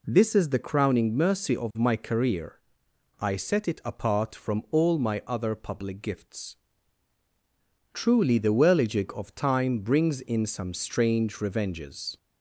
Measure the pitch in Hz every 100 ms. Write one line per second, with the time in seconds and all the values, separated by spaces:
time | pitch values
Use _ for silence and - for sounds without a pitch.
0 | - 147 220 208 160 131 - 147 139 123
1 | 110 117 175 190 - 120 117 110 120 113
2 | - 117 131 90 76 - _ _ _ _
3 | _ _ 104 98 - 208 190 160 117 -
4 | 117 104 110 - - 107 - 156 170 165
5 | 117 104 - 120 110 107 - 98 98 98
6 | 110 90 _ - - - _ _ _ _
7 | _ _ _ _ _ _ _ _ _ -
8 | 226 240 151 117 104 110 160 175 113 107
9 | 95 - 101 - 143 131 127 120 101 147
10 | 165 131 - 113 107 - 92 87 - -
11 | 117 113 110 - 104 107 101 82 71 67
12 | - - _ _